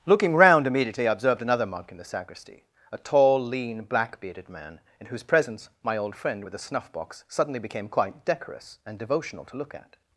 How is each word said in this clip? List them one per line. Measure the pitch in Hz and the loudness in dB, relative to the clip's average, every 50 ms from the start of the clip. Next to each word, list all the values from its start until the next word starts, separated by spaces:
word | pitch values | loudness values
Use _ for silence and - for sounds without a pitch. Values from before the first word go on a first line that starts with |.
| _ | _
Looking | 165 202 208 208 175 160 | 6 4 6 6 2 8
round | 160 185 185 170 151 139 | 8 10 10 10 6 4
immediately, | 131 127 135 131 113 101 - 120 | 2 0 0 -2 -2 -2 0 0
I | 113 | 0
observed | 107 98 120 131 123 - 120 | 0 2 2 0 0 0 0
another | 120 123 117 113 | 0 0 0 0
monk | 98 90 90 90 - | -4 -4 -10 -12 -14
in | 95 85 | -18 -18
the | 87 | -14
sacristy | - - 95 90 - - - - - 101 - _ _ _ _ _ _ | -10 -10 -10 -10 -10 -16 -20 -20 -20 -20 -20 _ _ _ _ _ _
a | - | -16
tall, | - _ - 151 143 135 135 135 135 | -14 _ 2 6 6 8 8 6 4
lean, | 123 120 127 131 123 117 113 110 107 | 0 -4 -6 -6 -6 -6 -8 -10 -8
black | 104 127 117 113 113 - _ | -2 0 0 0 -2 -6 _
bearded | - 92 87 92 90 - | -14 -14 -12 -14 -16 -16
man, | 92 82 76 78 82 82 _ _ _ _ | -16 -16 -16 -16 -18 -20 _ _ _ _
in | 107 | -14
whose | - 123 113 - | -12 -12 -12 -2
presence | - 165 160 147 123 110 107 - - _ _ - | 2 2 2 2 0 -8 -14 -16 -20 _ _ -6
my | 117 110 | -4 -4
old | 107 104 104 101 | -2 -4 -6 -8
friend | - - 151 113 101 | -6 -6 -6 -6 -6
with | 101 95 | -8 -12
the | 92 101 | -12 -12
snuff | - - 143 123 - - | -10 -6 -6 -6 -6 -6
box | - 82 80 - - - _ _ | -10 -10 -10 -10 -14 -20 _ _
suddenly | - - 156 147 135 120 | -2 -2 -2 -2 -2 -8
became | 104 107 - 113 101 110 | -8 -8 -8 -10 -10 -2
quite | - - 104 98 - - _ | -2 -2 -2 -2 -4 -6 _
decorous | - 165 - - - - 62 - - - _ _ | -2 -2 -2 -4 -14 -14 -16 -16 -20 -20 _ _
and | 107 107 | -14 -12
devotional | 101 113 110 139 160 156 - - 85 - | -12 -4 -2 -2 -4 -4 -6 -12 -14 -16
to | - - | -14 -10
look | 131 147 139 - | -12 -12 -10 -12
at. | 71 - _ - _ _ _ _ | -20 -20 _ -20 _ _ _ _